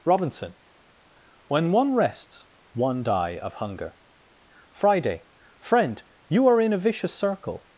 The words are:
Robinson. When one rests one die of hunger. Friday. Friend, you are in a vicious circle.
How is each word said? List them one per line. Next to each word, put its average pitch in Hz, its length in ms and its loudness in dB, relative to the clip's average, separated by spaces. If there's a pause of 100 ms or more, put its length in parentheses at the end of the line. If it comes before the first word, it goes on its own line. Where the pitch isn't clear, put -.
Robinson. 165 520 0 (920)
When 165 240 0
one 262 220 2
rests - 540 -2 (260)
one 127 300 -2
die 87 340 -2
of - 180 -10
hunger. 90 420 -8 (720)
Friday. 156 540 0 (340)
Friend, 175 420 0 (260)
you 247 200 4
are 240 120 6
in 226 140 2
a 202 40 0
vicious 190 360 -2
circle. - 560 -6 (100)